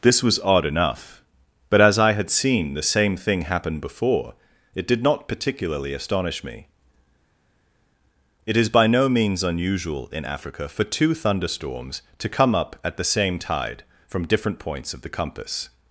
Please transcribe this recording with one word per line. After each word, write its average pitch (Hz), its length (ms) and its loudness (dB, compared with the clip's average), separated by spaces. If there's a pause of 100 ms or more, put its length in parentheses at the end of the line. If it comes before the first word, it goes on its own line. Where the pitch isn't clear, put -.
This 120 220 4
was 117 160 2
odd 92 260 4
enough, 73 560 -2 (480)
but 104 100 6
as 104 200 8
I 110 140 4
had 101 160 -2
seen 95 440 0
the 73 80 -6
same 104 340 2
thing 92 280 -2
happen 82 360 -4
before 76 540 -2 (400)
it 92 140 -8
did 117 160 0
not 139 240 0
particularly 71 680 -4
astonish 87 500 -4
me. 58 240 -14 (1800)
It 110 120 0
is 113 120 4
by 113 180 6
no 127 220 4
means 107 340 2
unusual 87 680 -2
in 78 140 -8
Africa 71 440 -8
for - 140 -4
two 156 320 0
thunderstorms 76 840 -4 (180)
to 110 100 -6
come 131 260 2
up 82 280 -2
at 87 140 -6
the 90 60 -4
same 92 360 0
tide 64 440 -6 (240)
from 87 200 -4
different 104 320 0
points - 340 -8
of 64 80 -14
the - 80 -12
compass. - 600 -8 (220)